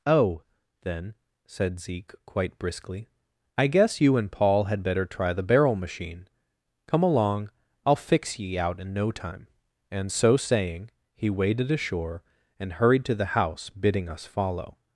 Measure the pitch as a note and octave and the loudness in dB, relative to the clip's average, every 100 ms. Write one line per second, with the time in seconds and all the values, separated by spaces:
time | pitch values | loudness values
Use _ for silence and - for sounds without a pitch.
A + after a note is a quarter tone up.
0 | - D#3 G#2+ D#2+ _ _ _ _ F2+ E2+ | 4 4 4 -2 _ _ _ _ -8 -8
1 | G2 - _ _ _ - F#2+ F2+ - F2+ | -10 -16 _ _ _ -4 -4 -4 -10 -12
2 | - - - G2+ F#2 _ F#2 - - F#2 | -12 -20 -8 -4 -4 _ -8 -8 -12 -12
3 | A2+ _ _ _ _ - C#3 F3 G#3+ - | -14 _ _ _ _ -2 2 4 2 4
4 | C#3+ B2+ G#2 - G2+ G2+ G2+ G#2 F#2 F#2 | 4 4 0 0 2 4 2 -2 -2 -2
5 | F#2 - F2+ F2+ F2+ B2+ D3 G#2 F2+ - | -4 -2 -2 -2 2 4 4 0 -6 -10
6 | - F2 F#2 _ _ _ _ _ - D#3+ | -12 -12 -20 _ _ _ _ _ -2 2
7 | F3+ C3+ G#2 G2+ G#2 _ _ _ C#3 C#3+ | 4 4 2 0 -6 _ _ _ 0 0
8 | - - - - F#2+ F2+ F2 F2+ F#2+ G2 | 2 0 0 -8 -6 -2 -2 -4 -6 -2
9 | G#2+ - F2+ F#2 - _ _ _ _ G2+ | -2 -4 -10 -12 -18 _ _ _ _ -6
10 | F#2+ - A2+ C3+ - A2+ F2+ E2+ A2 _ | -4 4 6 6 4 0 0 -6 -14 _
11 | _ _ G#2+ G2 G2 A2+ B2+ D3+ - F2+ | _ _ -2 0 0 0 -2 -4 -2 -4
12 | E2 E2+ _ _ _ _ G2 E2+ A#2 C3+ | -6 -10 _ _ _ _ -10 2 4 4
13 | C3 G#2+ G2 A#2 E2+ - - F#2+ G2+ G2 | 2 -2 0 0 0 -4 -16 0 0 0
14 | F2 D#2 - - F#2+ F2 B1 _ _ | -6 -12 -8 -4 -4 -4 -10 _ _